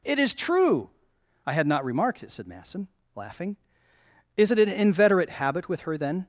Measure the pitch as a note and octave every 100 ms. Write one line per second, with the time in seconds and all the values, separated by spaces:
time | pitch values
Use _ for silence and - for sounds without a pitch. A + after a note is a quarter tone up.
0 | - C#4+ C4+ - - F4+ F4+ D#3+ G2 _
1 | _ _ _ _ - C#3+ D3 D3 C3 B2
2 | A#3+ - - - F2+ F2+ - F#3 F#3+ _
3 | _ - G2+ - F#3 G3+ _ _ _ _
4 | _ _ _ - G#3 A3+ G#3 F#3+ G#3 F3
5 | G#3 F#3+ D#3 - C#3 D#3 - E3+ - D#3
6 | C#3+ F3